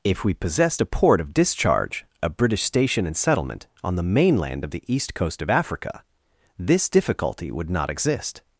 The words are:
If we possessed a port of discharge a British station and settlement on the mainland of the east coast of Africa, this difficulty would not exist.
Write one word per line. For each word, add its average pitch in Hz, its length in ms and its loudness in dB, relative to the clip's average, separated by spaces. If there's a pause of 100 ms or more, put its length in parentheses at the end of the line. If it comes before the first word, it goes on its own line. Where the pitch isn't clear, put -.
If - 220 -2
we 98 80 2
possessed 156 480 0
a 110 60 2
port 123 340 4
of 76 140 -6
discharge 62 720 0 (180)
a 82 60 0
British 110 340 0
station 123 460 0
and 78 100 -4
settlement 69 500 -2 (160)
on 90 120 -2
the 87 80 0
mainland 90 640 2
of 73 80 -8
the - 160 -8
east 127 260 -2
coast - 280 -2
of 78 80 -4
Africa, - 540 -2 (560)
this 165 300 2
difficulty 82 600 0
would 78 200 -6
not 78 200 0
exist. 131 520 -4 (180)